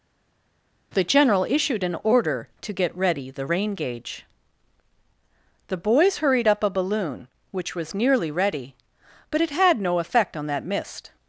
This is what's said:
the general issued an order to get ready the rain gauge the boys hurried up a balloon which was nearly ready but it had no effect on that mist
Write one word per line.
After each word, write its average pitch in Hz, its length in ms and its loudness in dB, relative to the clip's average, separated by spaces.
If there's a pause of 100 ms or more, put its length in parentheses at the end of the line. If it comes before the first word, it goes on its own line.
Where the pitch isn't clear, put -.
(920)
the 190 100 2
general 233 400 4
issued 247 400 0
an 175 180 -2
order 160 460 2 (120)
to - 140 -10
get 175 220 -2
ready 160 340 -2
the 135 160 -6
rain 190 320 -2
gauge 123 500 -8 (1400)
the 185 100 -4
boys 262 400 2
hurried 254 300 2
up 208 160 2
a 202 60 0
balloon 180 580 -2 (240)
which 180 240 -6
was 165 180 -6
nearly 214 380 2
ready 156 440 -2 (540)
but 311 120 0
it 320 100 0
had 269 280 2
no 180 200 0
effect 196 360 0
on 151 120 -4
that 143 180 -2
mist - 460 -6 (160)